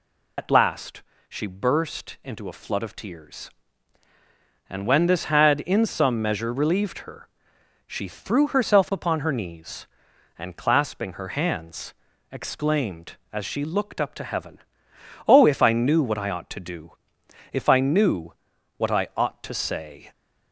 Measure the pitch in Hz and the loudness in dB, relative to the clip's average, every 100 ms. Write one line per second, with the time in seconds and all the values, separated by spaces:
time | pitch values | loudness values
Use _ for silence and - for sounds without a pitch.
0 | _ _ _ - - 135 101 78 - - | _ _ _ -14 4 4 4 -2 -14 -16
1 | - _ _ - 104 95 123 147 165 - | -20 _ _ -8 -8 -2 0 0 -2 -8
2 | - - 139 110 98 - - 101 107 - | -14 -14 -12 -10 -10 -12 -4 -4 -4 -8
3 | 101 85 76 - - _ _ _ _ _ | -12 -12 -16 -18 -18 _ _ _ _ _
4 | _ _ _ _ _ _ _ 95 101 143 | _ _ _ _ _ _ _ -6 0 2
5 | 175 180 - 151 151 147 - 202 226 - | 4 0 2 4 4 4 0 2 0 2
6 | 139 117 107 101 117 123 151 190 208 - | 0 2 0 -2 -2 0 0 0 -2 -6
7 | - 82 - _ _ _ _ _ _ - | -14 -16 -20 _ _ _ _ _ _ -10
8 | 95 - - 247 294 269 220 208 185 190 | -10 -10 0 2 2 2 6 4 4 -2
9 | 175 160 151 131 90 82 82 - - _ | -2 -2 0 -2 -4 -8 -14 -16 -16 _
10 | _ _ _ - 90 - - 127 147 - | _ _ _ -10 -10 -4 2 2 2 -6
11 | 98 87 98 - 170 95 82 - - _ | -8 -6 -6 -2 -2 -2 -6 -14 -14 _
12 | _ _ _ 131 - - 151 151 117 82 | _ _ _ -12 -12 -4 0 0 -2 -6
13 | 82 - _ 107 98 143 151 180 208 - | -14 -20 _ -8 -6 -6 -2 -4 -4 -6
14 | 147 - 127 101 82 - _ _ _ - | -6 -6 -6 -6 -6 -20 _ _ _ -20
15 | - - - 277 196 135 120 117 123 160 | -20 -6 6 8 8 6 4 4 4 2
16 | 123 107 101 87 - - 87 85 80 _ | 2 -2 -2 -4 -6 -10 -8 -10 -12 _
17 | _ _ _ - - 131 151 131 135 170 | _ _ _ -20 -8 0 4 4 4 2
18 | 214 92 82 _ _ _ _ _ 107 104 | 2 0 -6 _ _ _ _ _ 0 0
19 | 95 - 117 _ - 120 - 85 78 73 | -2 -2 -2 _ -10 -8 -4 -6 -8 -16
20 | - _ _ _ _ | -20 _ _ _ _